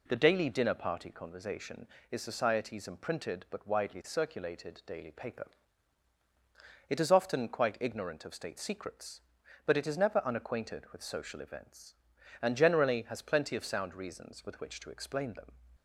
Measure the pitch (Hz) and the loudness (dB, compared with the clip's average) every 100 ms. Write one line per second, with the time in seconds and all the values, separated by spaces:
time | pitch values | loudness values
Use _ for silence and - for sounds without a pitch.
0 | - 120 151 185 147 131 117 92 98 87 | -2 6 6 6 2 2 2 2 -2 -4
1 | 92 - 87 90 101 87 - - - - | -6 -12 -10 -8 -6 -6 -8 -12 -16 -20
2 | _ 117 - - 120 110 - 107 95 90 | _ -6 -6 0 2 2 0 -10 -10 -8
3 | - 165 - 90 - 92 101 104 101 90 | -4 -2 -2 -6 -6 -10 0 0 0 -6
4 | - - 156 - 87 87 90 85 - 85 | -6 -2 -2 -4 -8 -8 -12 -14 -10 -10
5 | 80 - 123 - - _ _ _ _ _ | -10 -10 -10 -10 -14 _ _ _ _ _
6 | _ _ _ _ _ _ - - _ 135 | _ _ _ _ _ _ -20 -20 _ 0
7 | 156 185 - 143 113 - 117 - 123 107 | 8 8 8 -2 0 4 2 4 -2 -2
8 | 92 78 87 - 87 - - 208 - - | -6 -6 -12 -10 -10 -6 -6 -4 -6 -8
9 | - - _ _ - - - 147 147 147 | -16 -16 _ _ -20 -4 2 2 2 4
10 | 208 214 127 117 - 117 110 78 - 87 | 4 4 2 -2 -2 -4 -2 -8 -10 -12
11 | - 78 - 73 76 69 - - - _ | -6 -6 -6 -10 -10 -10 -12 -20 -20 _
12 | _ _ - - 120 123 160 165 135 120 | _ _ -20 -2 0 6 8 8 4 2
13 | 113 110 - 151 139 113 - 104 95 92 | -2 -10 0 0 2 -4 -2 -4 -4 -6
14 | 92 76 - - - - - - - - | -8 -8 -16 -12 -12 -10 -10 -10 -12 -12
15 | - 135 135 - - - - - | -6 -4 -4 -8 -14 -20 -20 -20